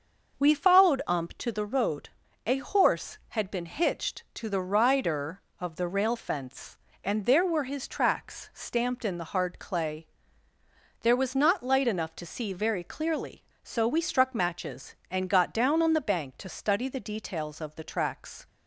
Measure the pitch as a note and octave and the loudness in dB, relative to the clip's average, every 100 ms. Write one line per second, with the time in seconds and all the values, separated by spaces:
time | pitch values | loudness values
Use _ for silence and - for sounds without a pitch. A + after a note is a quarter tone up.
0 | _ _ _ _ C#4+ D4+ F4+ F4+ F#4+ C4+ | _ _ _ _ 4 6 8 8 8 4
1 | - F3+ E3+ - - - G#3 C4 G3+ D3+ | 0 0 -2 -4 -4 -4 -2 0 0 -2
2 | - _ _ _ - C4+ C4+ G4+ D#4+ E3 | -8 _ _ _ -2 -2 2 4 6 4
3 | - - - A3+ G3 F#3+ E3+ - D#4 - | -6 -16 -8 -6 -4 -4 -6 0 0 0
4 | - - _ - A3 F#3+ F#3 G3+ A#3+ C#4 | -8 -10 _ -10 -4 -4 0 2 2 2
5 | G3 D3+ C#3+ F#3 _ _ F3+ D#3+ F3 G3 | 0 -2 -6 -10 _ _ -8 -4 -2 0
6 | G#3+ A#3 - D3 B2+ - - - _ _ | 0 -2 -4 -4 -6 -12 -18 -20 _ _
7 | - G#3+ G3 D4 F#4 D#4+ B3+ C#4 - - | -2 -2 2 2 4 0 -2 -6 -8 0
8 | A#3+ E3 - - - - - A#3 A#3+ B3 | 0 0 -6 -16 -16 -16 -4 -2 -2 -2
9 | G#3+ F3 E3 F#3+ F3+ - - F3 D#3 D#3 | -4 -4 -2 -2 -2 -4 -4 -2 -2 -6
10 | - _ _ _ _ _ _ _ _ _ | -14 _ _ _ _ _ _ _ _ _
11 | A#3 B3 C4 C4+ D4+ G#4 B3 C4+ B3+ F#3 | 2 2 2 2 2 2 2 2 2 0
12 | D#3+ - E3+ - A3 F3+ A3 G3+ E3+ - | -2 -6 -12 -6 -6 -2 -2 -2 -6 -4
13 | D#4+ D4+ D3+ - _ _ - - A3+ D4+ | -2 -2 -4 -10 _ _ -8 -2 0 0
14 | D#4+ - B3+ A3 F3 E3 D#3 B2+ - - | 0 2 2 2 -2 -2 -10 -10 -16 -20
15 | _ F#3 F#3 F#3+ - - B3+ D#4+ E4 D#4+ | _ -4 2 2 2 0 0 2 2 2
16 | D#4 F3+ C#3 - F#3 - - G3+ B3+ B3+ | 0 -2 -4 -10 -12 -6 -2 0 -2 -6
17 | G#3 G#3+ - F3 D3+ D3 D#3 D#3 D#3 - | -6 -8 -6 -4 -6 -6 -8 -8 -6 -2
18 | D3+ C3+ - - - _ | -2 -4 -16 -18 -20 _